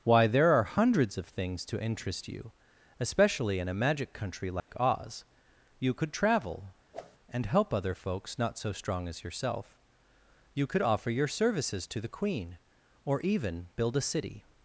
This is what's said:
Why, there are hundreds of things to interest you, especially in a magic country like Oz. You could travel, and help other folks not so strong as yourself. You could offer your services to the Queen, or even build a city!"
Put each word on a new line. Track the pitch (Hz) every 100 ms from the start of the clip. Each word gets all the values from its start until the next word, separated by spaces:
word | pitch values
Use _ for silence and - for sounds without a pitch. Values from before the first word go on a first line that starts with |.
Why, | 117 117 113
there | 127 165
are | 139
hundreds | 104 - 240 214 113 98
of |
things | 87 - 92 90
to | - 110
interest | 113 110 - - -
you, | 98 110 _ _ _ _ _
especially | 123 - 202 - 110 95
in | 90
a |
magic | 92 127 151 123
country | - 98 - 95
like | 87 - -
Oz. | 127 110 113 - - _ _ _ _ _
You | 127
could | 123 156
travel, | - 202 226 110 85 98 - _ - - _ -
and | 120
help | 107 165 214
other | 107 92
folks | 90 98 92 - -
not | 117 -
so | 107
strong | 98 - 90 87
as | 85
yourself. | 87 - 127 104 - _ _ _ _ _ _ _ _
You | 139 139
could | 190
offer | 123 107 120
your | 117 147
services | - 226 196 - 95 -
to | 110
the | 110
Queen, | - 208 151 87 90 _ _ _ _
or | - 139
even | 185 208 107 85 90
build | - 117 135
a |
city!" | - 165 104 104 _ _